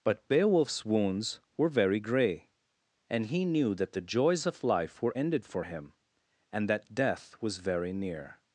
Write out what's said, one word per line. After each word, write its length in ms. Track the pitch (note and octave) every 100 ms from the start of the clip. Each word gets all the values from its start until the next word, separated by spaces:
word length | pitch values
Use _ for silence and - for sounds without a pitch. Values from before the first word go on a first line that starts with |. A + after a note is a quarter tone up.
But 240 | - G2+ _
Beowulf's 560 | C#3+ G#3 F3+ C#3+ -
wounds 560 | G#2+ A2 G2+ F#2+ A2+ - _ -
were 120 | D#3+
very 300 | C3 G2 G#2+
grey, 500 | G#2+ B2+ A#2 E2 _ _ _ _ _ _ _
and 180 | A#2 A2
he 180 | E3+
knew 300 | F3+ D#3+ B2
that 180 | F#2+ F#2+
the 80 | F#2+
joys 440 | F2 A2+ D3 F3
of 180 | F3+ -
life 380 | B2+ F#2 D#2+ -
were 120 | A#2
ended 320 | B2+ D#3 D#3
for 200 | - F#2+
him 320 | E2+ E2 D2 _ _ _ _ _ _ G#2+
and 140 | G#2
that 240 | G#2+ -
death 420 | A2 C3 F2 - -
was 180 | A2 F#2
very 340 | F#2 F2 F2
near. 460 | F#2+ G2 D#2+ C#2 - _